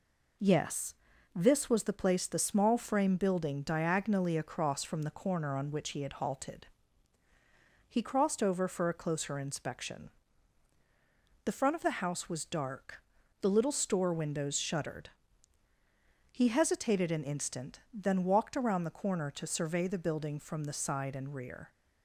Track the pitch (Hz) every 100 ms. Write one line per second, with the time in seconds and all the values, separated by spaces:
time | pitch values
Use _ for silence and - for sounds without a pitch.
0 | _ _ _ _ 196 170 - - - -
1 | _ _ _ 175 190 285 - 226 - 196
2 | 190 180 - - - 202 208 233 - 208
3 | 196 185 196 180 160 139 139 160 165 190
4 | 208 196 180 160 - - 151 139 - 160
5 | 151 - 190 180 147 135 143 151 - 151
6 | 139 - 139 135 - - - _ _ _
7 | _ _ _ _ _ _ _ _ _ 240
8 | - 262 311 - 202 180 185 - 170 160
9 | 175 160 - 139 139 - 135 - - -
10 | - _ _ _ _ _ _ _ _ _
11 | _ _ _ _ - - 269 330 339 240
12 | 180 175 - 165 - 165 135 131 - -
13 | _ _ _ _ 196 208 262 - - 190
14 | 180 165 151 147 143 147 - 156 139 -
15 | - _ _ _ _ _ _ _ _ _
16 | _ _ _ - 247 240 320 349 - 196
17 | 170 160 156 147 - 127 123 - _ 226
18 | 196 190 180 196 233 294 247 185 160 -
19 | 202 180 147 - 156 - 165 175 185 190
20 | 165 156 151 147 - 156 147 - - 139
21 | 135 131 135 143 127 - - _ _ _